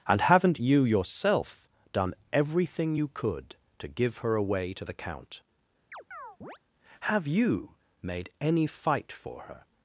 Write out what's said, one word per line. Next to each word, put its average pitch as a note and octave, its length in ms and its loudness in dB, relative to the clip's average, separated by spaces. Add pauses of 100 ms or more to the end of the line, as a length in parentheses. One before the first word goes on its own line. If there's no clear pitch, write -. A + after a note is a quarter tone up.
And G2+ 140 4
haven't F3+ 380 6
you C3+ 240 4
yourself A2+ 840 0 (260)
done F#2 200 0 (200)
everything D#3+ 640 0
you D3+ 200 0
could D#2 440 -4 (220)
to - 80 -10
give A#2 320 -2
her A2+ 160 0
away F#2+ 400 0
to F2+ 100 -10
the F2+ 80 -8
Count? D2+ 480 -12 (1600)
Have G3+ 260 0
you E3+ 440 0 (320)
made F2+ 280 -6 (100)
any D#3 260 2
fight - 460 -4
for - 360 -14
her C2+ 180 -18 (180)